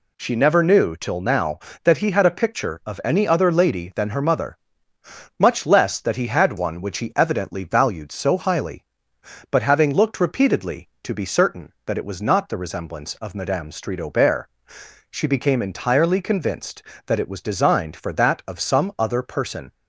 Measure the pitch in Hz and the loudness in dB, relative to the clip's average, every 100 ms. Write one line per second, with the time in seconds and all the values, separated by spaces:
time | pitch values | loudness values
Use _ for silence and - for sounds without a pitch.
0 | _ _ - 117 147 170 165 196 98 82 | _ _ -6 2 4 4 6 4 4 -4
1 | - 90 98 131 80 78 - - - 160 | -6 -2 0 0 0 -4 -12 0 2 4
2 | 208 180 175 175 226 - 90 80 - 98 | 2 4 2 2 -2 -2 -6 -6 -10 -6
3 | 117 170 214 165 180 165 180 95 87 - | 0 0 2 2 4 4 2 0 -6 -4
4 | 104 135 147 143 73 - _ _ _ _ | -4 -2 0 -2 -4 -10 _ _ _ _
5 | - - - _ 202 - 143 190 98 - | -20 -20 -20 _ 4 4 4 4 4 -2
6 | 117 113 117 135 185 95 85 85 98 - | -4 -2 -2 2 0 0 -4 -4 -8 -6
7 | 117 - 160 110 95 98 92 113 131 85 | -6 0 0 0 -4 -8 0 2 2 -2
8 | 76 - 135 175 - 170 85 - _ _ | -10 -4 -2 0 -2 -2 -4 -10 _ _
9 | _ _ - - - 131 113 143 151 143 | _ _ -20 -20 -2 -2 2 4 4 4
10 | 220 - 180 - 269 160 92 71 - _ | 2 2 -2 2 0 2 -4 -10 -14 _
11 | - 104 95 - 190 92 73 _ - 104 | -8 -6 -2 2 0 0 -16 _ -6 -6
12 | - 90 104 190 - 98 90 90 82 78 | -6 -4 0 0 0 -6 -6 -8 -8 -10
13 | 76 - 107 101 92 90 78 - - 87 | -12 -12 -10 -8 -4 -4 -6 -10 -8 -6
14 | 78 113 135 71 - _ _ - - - | -4 2 2 0 -8 _ _ -20 -20 -20
15 | _ - 139 135 147 131 98 - 120 131 | _ -6 -2 0 0 0 -2 -4 0 2
16 | 170 185 - 202 143 85 - - - - | 2 0 -2 -2 -2 -4 -10 -16 -20 -20
17 | - 107 - 95 - 92 143 147 80 - | -4 -2 -2 -6 -6 0 2 0 -2 -8
18 | 98 87 123 160 - 90 - 139 190 - | -8 0 0 0 -8 -10 0 0 0 -2
19 | 110 120 127 - 123 - 65 _ | -2 -2 -4 -6 -6 -8 -12 _